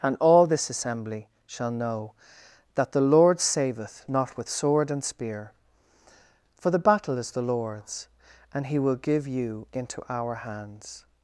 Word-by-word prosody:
And 135 -2 0
all 170 +2 +8
this 155 -4 0
assembly 110 -3 -6 0.2
shall 120 -1 -6
know 115 -2 -5 0.6
that - - 0
the 140 - +2
Lord 165 +6 +7
saveth 130 - -1
not 135 -1 -2
with 120 - -9
sword 150 0 +1
and 140 -2 -4
spear: 105 -3 -7 1.1
for 180 - 0
the 185 0 +2
battle 205 -9 +3
is 120 -1 -6
the 125 - -4
Lord's, 110 - -5 0.5
and 140 -1 -5
he 145 0 -1
will 135 -1 +1
give 150 +2 -1
you 120 -4 -6
into 125 -2 -8
our 120 -1 -4
hands. 105 -2 -13
125 Hz, 155 wpm, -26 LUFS, 115-145 Hz, 1.1 s, all